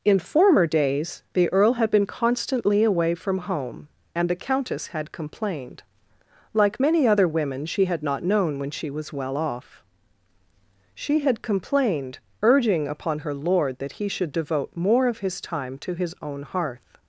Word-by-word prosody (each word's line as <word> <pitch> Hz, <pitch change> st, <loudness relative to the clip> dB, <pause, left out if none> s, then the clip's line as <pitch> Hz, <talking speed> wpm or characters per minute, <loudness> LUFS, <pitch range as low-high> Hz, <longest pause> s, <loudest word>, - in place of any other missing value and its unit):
In 200 Hz, -1 st, +6 dB
former 310 Hz, -, +5 dB
days 150 Hz, +1 st, 0 dB
the 180 Hz, -2 st, +4 dB
earl 205 Hz, +5 st, +6 dB
had 225 Hz, -3 st, 0 dB
been 205 Hz, -1 st, +4 dB
constantly 235 Hz, -3 st, +1 dB
away 170 Hz, -6 st, +3 dB
from 190 Hz, +2 st, -2 dB
home, 135 Hz, -, -5 dB, 0.3 s
and 175 Hz, +1 st, +1 dB
the -, -, +1 dB
countess 265 Hz, +7 st, -2 dB
had 155 Hz, -2 st, -6 dB
complained. 155 Hz, -, -7 dB, 0.7 s
Like 210 Hz, +2 st, +3 dB
many 305 Hz, +1 st, +4 dB
other 205 Hz, -5 st, +5 dB
women 150 Hz, -4 st, -2 dB
she 195 Hz, +5 st, +1 dB
had 175 Hz, -4 st, -1 dB
not 140 Hz, -1 st, -2 dB
known 180 Hz, -6 st, +1 dB
when 140 Hz, 0 st, -4 dB
she 155 Hz, 0 st, -5 dB
was 155 Hz, +2 st, -7 dB
well 135 Hz, -2 st, -4 dB
off. 145 Hz, -5 st, -5 dB, 1.1 s
She 295 Hz, -, 0 dB
had 265 Hz, -6 st, +1 dB
complained, 195 Hz, -, -1 dB, 0.2 s
urging 220 Hz, -, +4 dB
upon 150 Hz, +1 st, -4 dB
her 150 Hz, -1 st, -5 dB
lord 145 Hz, -3 st, 0 dB
that 140 Hz, 0 st, -8 dB
he 205 Hz, -, -1 dB
should 180 Hz, -5 st, -3 dB
devote 155 Hz, -2 st, -2 dB
more 215 Hz, +9 st, +3 dB
of 235 Hz, -2 st, -2 dB
his 190 Hz, -3 st, -4 dB
time 135 Hz, -6 st, -6 dB
to 180 Hz, +4 st, -5 dB
his 175 Hz, -1 st, -4 dB
own 140 Hz, -1 st, -7 dB
hearth. 145 Hz, -6 st, -6 dB
175 Hz, 170 wpm, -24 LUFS, 150-210 Hz, 1.1 s, In